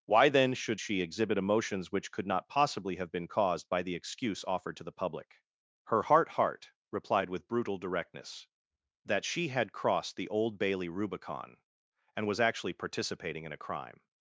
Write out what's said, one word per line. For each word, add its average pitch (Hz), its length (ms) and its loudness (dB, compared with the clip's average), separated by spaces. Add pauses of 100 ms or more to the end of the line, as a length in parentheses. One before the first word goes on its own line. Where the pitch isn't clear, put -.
Why 113 240 8
then 131 240 6
should 117 280 -2
she 98 220 -2
exhibit 98 360 0
emotions 98 540 0
which 98 200 -2
could 95 160 -6
not 92 220 -2
possibly 101 460 0
have 90 160 -6
been 87 160 -4
caused 90 420 0
by 90 140 0
the 90 120 -4
excuse - 500 -6
offered 90 340 -4
to - 60 -16
the 82 80 -10
public. - 460 -6 (480)
Her 107 180 2
heart 156 260 4
heart - 420 -2 (200)
replied 98 380 0
with 90 180 -6
brutal 110 320 -2
directness, 87 680 -8 (580)
that 98 200 0
she - 240 -2
had 123 240 -2
crossed 95 420 0
the 95 140 -6
Old 107 300 -2
Bailey 95 300 0
Rubicon, 85 680 -6 (580)
and 107 120 -2
was 104 140 0
actually 113 320 0
participating 85 720 -6
in 76 80 -10
a 73 40 -12
crime. 65 440 -10 (200)